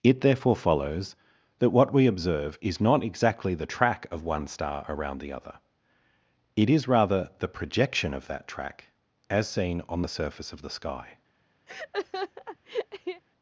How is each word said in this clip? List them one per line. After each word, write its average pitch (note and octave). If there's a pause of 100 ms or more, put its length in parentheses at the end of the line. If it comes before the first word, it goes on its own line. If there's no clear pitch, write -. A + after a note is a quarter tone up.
It B2+
therefore B2+
follows D#2 (440)
that B2
what B2
we C3+
observe D#2+
is F#2+
not A#2
exactly G#2
the D#2+
track -
of E2
one D#2
star C#2+
around C#2+
the C#2+
other; - (960)
it G#2+
is D3+
rather G2
the -
projection -
of C2+
that -
track - (420)
as G#2
seen F2
on E2+
the E2+
surface -
of C#2+
the C#2+
sky. - (2250)